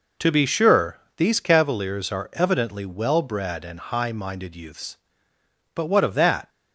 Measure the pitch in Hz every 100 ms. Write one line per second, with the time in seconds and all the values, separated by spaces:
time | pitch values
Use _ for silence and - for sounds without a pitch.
0 | _ _ 165 147 139 - 220 117 85 -
1 | _ _ 185 226 - 160 143 110 95 98
2 | 95 98 98 - 180 156 117 101 98 90
3 | 113 160 135 104 92 82 85 85 - 120
4 | 120 113 95 95 92 85 80 71 - -
5 | _ _ _ _ _ _ _ - 160 202
6 | 127 104 170 87 - _ _